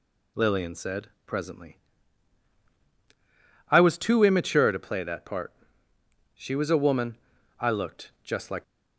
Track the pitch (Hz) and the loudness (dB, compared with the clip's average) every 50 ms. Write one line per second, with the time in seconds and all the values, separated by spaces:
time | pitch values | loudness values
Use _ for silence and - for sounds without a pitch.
0 | _ _ _ _ _ _ _ 113 113 107 101 95 90 85 82 - - 98 92 101 | _ _ _ _ _ _ _ -2 0 0 0 -2 -4 -6 -10 -10 -8 -6 -6 -8
1 | - - _ _ _ - - 101 85 90 - 98 87 80 - _ _ _ _ _ | -8 -12 _ _ _ -6 -6 -6 -6 -8 -14 -18 -20 -20 -20 _ _ _ _ _
2 | _ _ _ _ _ _ _ _ _ _ _ _ _ _ _ _ _ _ _ _ | _ _ _ _ _ _ _ _ _ _ _ _ _ _ _ _ _ _ _ _
3 | _ _ _ _ _ _ _ _ _ _ _ _ _ _ 147 170 180 170 151 - | _ _ _ _ _ _ _ _ _ _ _ _ _ _ 4 6 6 6 4 0
4 | - - 233 233 214 202 190 180 - - - 151 135 110 95 92 - - 107 95 | 0 2 4 4 6 4 4 2 -2 2 2 4 4 4 0 -2 -6 -6 -6 -6
5 | 87 85 85 - _ - 101 92 87 - _ _ _ _ _ _ _ _ _ _ | -4 -6 -8 -10 _ -8 -8 -8 -8 -10 _ _ _ _ _ _ _ _ _ _
6 | _ _ _ _ _ _ _ _ - - 135 139 151 143 165 147 139 147 135 123 | _ _ _ _ _ _ _ _ -8 -6 -4 -4 0 0 0 2 2 2 0 0
7 | 120 120 117 _ _ _ _ _ _ _ _ _ 120 120 113 104 92 82 - - | -2 -4 -8 _ _ _ _ _ _ _ _ _ -2 -2 0 0 -4 -6 -8 -16
8 | - - _ _ _ - 113 98 - - 95 90 _ _ _ _ _ _ _ | -20 -20 _ _ _ -6 -6 -6 -6 -8 -10 -10 _ _ _ _ _ _ _